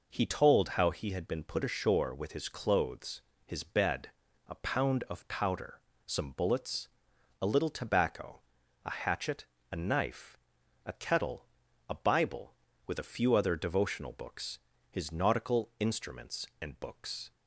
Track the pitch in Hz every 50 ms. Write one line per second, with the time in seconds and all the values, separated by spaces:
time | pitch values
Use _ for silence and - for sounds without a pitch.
0 | _ _ - - 117 - - - 147 151 135 107 92 - - - 90 85 - -
1 | - 104 92 92 85 - 85 80 76 - - - - 123 - - - 110 98 82
2 | 73 65 65 69 76 78 - 78 - - - - - 107 101 95 73 64 62 -
3 | - - - - _ _ _ _ _ - 87 78 - - _ 104 98 87 67 65
4 | - - _ _ _ _ _ _ _ - - _ - - - 123 135 135 131 127
5 | - - 87 - - _ - - 104 95 92 - - 60 - - _ _ _ _
6 | _ - - - 80 69 65 - 87 95 120 135 - - - - - _ _ _
7 | _ _ _ _ _ _ _ _ 95 101 113 143 160 156 - - 127 107 - 90
8 | 85 80 - - - - - - _ _ _ _ _ _ _ _ _ - - -
9 | - 92 87 - - - 143 - - _ _ _ _ _ - 85 85 95 131 147
10 | 90 62 - - - - - _ _ _ _ _ _ _ _ _ _ 107 - _
11 | - - 170 160 - 73 - - _ _ _ _ _ _ _ _ _ - - -
12 | _ 104 123 160 170 98 - 60 52 - _ _ _ _ _ _ _ - 87 -
13 | - - - - 117 127 120 104 95 95 85 78 - 87 82 95 101 - - -
14 | 76 62 - - 60 60 _ - - - - - _ _ _ _ _ _ _ 95
15 | 82 78 80 80 90 104 113 120 - - 123 117 107 _ _ _ 107 113 110 -
16 | - - 64 60 58 - - - - - _ _ 82 76 64 _ - 64 - _
17 | - - - - - - _ _ _